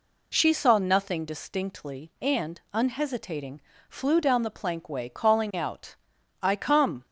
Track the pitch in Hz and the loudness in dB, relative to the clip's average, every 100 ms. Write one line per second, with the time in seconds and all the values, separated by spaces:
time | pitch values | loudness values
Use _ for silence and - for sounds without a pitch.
0 | _ _ _ - 311 311 262 214 185 190 | _ _ _ 0 2 4 4 4 4 2
1 | - 170 156 156 - 190 190 - 143 135 | 2 -6 -4 -8 -6 -4 -4 -8 -10 -10
2 | 160 _ 208 190 156 170 _ 214 254 254 | -12 _ -2 -2 -2 -8 _ -2 0 -2
3 | 294 254 - 151 135 147 _ _ _ - | -4 -4 -6 -6 -6 -12 _ _ _ -4
4 | 269 330 294 247 226 - 185 170 - 139 | 2 2 4 2 0 -4 -4 -4 -6 -6
5 | 123 - 220 220 220 185 139 - - - | -6 2 4 4 0 -2 -4 -6 -16 -20
6 | _ _ _ _ 185 202 - 294 254 127 | _ _ _ _ -2 -2 2 4 4 -2
7 | _ | _